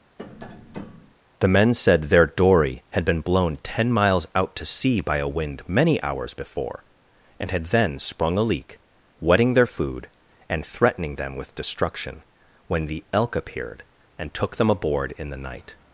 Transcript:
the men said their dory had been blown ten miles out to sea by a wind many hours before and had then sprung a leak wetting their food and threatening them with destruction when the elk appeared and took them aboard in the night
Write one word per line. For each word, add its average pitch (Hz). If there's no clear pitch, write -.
the 101
men 101
said 85
their 82
dory 80
had 90
been 85
blown 87
ten -
miles 98
out 95
to -
sea 123
by 76
a 71
wind 73
many 131
hours 65
before -
and -
had 85
then 87
sprung 85
a 107
leak 95
wetting 104
their 123
food 65
and 80
threatening 80
them 67
with 65
destruction -
when 82
the 78
elk 110
appeared -
and 78
took -
them 110
aboard 71
in 73
the 67
night 67